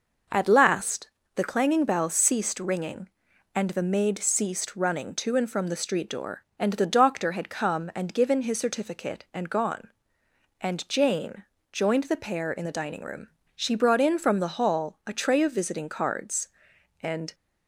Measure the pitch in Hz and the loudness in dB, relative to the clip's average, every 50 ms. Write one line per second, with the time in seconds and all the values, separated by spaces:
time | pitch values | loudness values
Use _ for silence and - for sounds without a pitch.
0 | _ _ _ _ _ _ - 196 190 - 208 269 269 208 175 - - - - - | _ _ _ _ _ _ -2 -2 4 6 6 8 8 6 4 0 -2 -6 -8 -8
1 | - _ _ _ _ _ _ - 180 - - 240 262 285 311 320 294 - 190 170 | -10 _ _ _ _ _ _ -4 -4 -2 0 0 2 2 2 2 2 2 2 0
2 | 165 160 - - - - 254 226 202 - - - 185 180 185 175 160 156 - - | 0 0 0 2 2 2 2 0 -2 -4 -6 -4 -2 -2 -2 -2 -2 -6 -8 -10
3 | 185 _ _ _ _ _ _ _ _ _ _ 196 196 185 185 190 180 180 190 202 | -14 _ _ _ _ _ _ _ _ _ _ -2 -2 0 0 0 0 2 2 2
4 | 208 208 202 196 - - - - 214 185 180 - - - - 190 180 180 175 151 | 2 2 0 0 -2 0 0 0 0 -2 -2 -6 -6 -8 -4 -2 0 0 0 -2
5 | 123 - - - - 233 233 254 240 226 - 208 185 175 175 - - - 196 175 | -6 -6 -8 -6 -4 0 0 0 0 0 -2 -4 -2 -2 -4 -4 -4 -2 -2 -4
6 | - - - - - - - - _ _ _ - 208 202 196 - 196 170 - 240 | -2 -4 -6 -8 -6 -8 -10 -12 _ _ _ -2 -2 -2 2 2 0 4 6 6
7 | 254 269 269 - - 165 175 190 160 - - - 208 190 165 160 165 170 - 185 | 6 6 4 0 -4 -4 -4 -4 -10 -10 -6 -2 -2 0 0 -2 -4 -6 -6 -6
8 | 185 175 - 233 247 247 269 269 247 233 226 - - 233 - - 202 - - - | -6 -4 2 2 2 4 2 0 0 -2 -4 -2 -2 -4 -4 -6 -8 -10 -12 -10
9 | - - - - - _ - 185 180 170 - 214 233 190 - - - _ _ _ | -10 -10 -10 -10 -14 _ -8 -8 -6 -2 -2 -2 0 -2 -4 -6 -12 _ _ _
10 | _ _ _ _ _ _ _ _ _ _ _ _ - 185 180 170 - _ - 262 | _ _ _ _ _ _ _ _ _ _ _ _ -4 -4 -4 -4 -6 _ 2 2
11 | 285 269 196 156 180 - - 202 - _ _ _ _ _ - - 202 202 233 269 | 4 4 2 0 -4 -8 -12 -16 -20 _ _ _ _ _ -2 0 2 4 4 2
12 | 269 - 330 311 - 208 196 165 165 160 - - 170 170 - 165 156 147 - - | 2 0 -4 -4 -2 -6 -6 -4 -4 -4 -4 -4 -6 -6 -4 -6 -6 -6 -8 -10
13 | - - - - - _ _ _ _ _ _ - - - 226 214 247 240 226 233 | -10 -10 -12 -12 -14 _ _ _ _ _ _ -8 -2 -2 2 4 4 4 6 6
14 | 269 311 339 330 - 254 208 196 180 170 165 - 240 214 165 160 156 156 - _ | 4 4 2 2 2 2 2 2 0 -2 0 2 2 2 2 2 -2 -6 -10 _
15 | _ 208 214 - - - 254 285 311 311 254 214 175 - 180 165 156 156 - - | _ -10 -8 -4 0 2 4 4 4 2 2 -2 -2 -2 -4 -6 -6 -6 -4 -2
16 | 165 139 - - - - - - - _ _ _ _ _ _ _ _ _ _ _ | -2 -2 -2 -4 -6 -4 -4 -6 -6 _ _ _ _ _ _ _ _ _ _ _
17 | - 165 160 160 160 156 - _ _ _ _ _ _ | -6 -6 -4 -4 -6 -8 -12 _ _ _ _ _ _